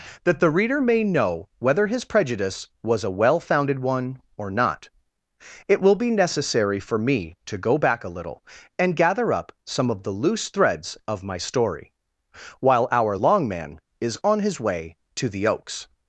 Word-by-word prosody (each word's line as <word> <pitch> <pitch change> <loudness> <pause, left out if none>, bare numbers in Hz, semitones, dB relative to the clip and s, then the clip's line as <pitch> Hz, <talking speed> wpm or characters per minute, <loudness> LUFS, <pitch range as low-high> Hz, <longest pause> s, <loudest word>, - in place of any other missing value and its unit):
That 175 -4 +2
the 175 - +5
reader 225 - +2
may 235 -3 +3
know 100 - 0
whether 135 - +3
his 245 +3 -3
prejudice 120 - -1
was 110 -1 0
a 95 - -3
well 110 - +4
founded 140 -3 +1
one 130 0 -3 0.2
or 105 -1 -8
not 95 - -1 0.8
it 200 - +4
will 195 +1 +7
be 240 +3 -1
necessary 150 - +1
for 115 +4 -3
me 110 -8 -1
to 105 - -8
go 90 - +2
back 120 -6 +1
a 95 - -8
little 85 -1 -11 0.4
and 180 -1 +2
gather 175 +8 +3
up - - -3 0.2
some 130 -4 0
of 100 -4 -6
the 100 0 -6
loose 210 - -1
threads 95 - 0
of 105 -3 -5
my 95 -1 -7
story, 90 - -3 0.7
while - - +4
our 110 -4 +2
long 140 - +3
man 80 -5 -9 0.2
is 115 -2 -3
on 210 +1 +3
his 205 -5 -1
way 85 - -4 0.2
to - - -1
The - - -3
Oaks. - - -3
130 Hz, 180 wpm, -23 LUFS, -, 0.8 s, will